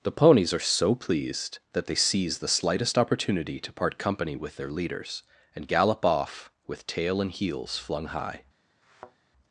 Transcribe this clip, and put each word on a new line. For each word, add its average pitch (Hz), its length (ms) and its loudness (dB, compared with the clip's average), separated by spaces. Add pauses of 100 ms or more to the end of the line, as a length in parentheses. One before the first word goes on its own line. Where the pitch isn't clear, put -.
The 95 80 -2
ponies 135 400 8
are 85 80 -2
so - 360 2
pleased - 640 -4 (140)
that 87 120 -2
they - 80 -6
seize 87 460 0
the - 80 -6
slightest 95 500 0
opportunity 107 600 0
to - 120 -12
part - 280 -4
company 85 360 -2
with 73 200 -10
their 69 160 -8
leaders - 500 -6 (340)
and 76 140 -10
gallop 95 380 2
off - 440 0 (160)
with - 200 -10
tail 90 340 -2
and 98 100 -2
heels 80 480 -4
flung 78 280 -6
high. 67 380 -8 (1080)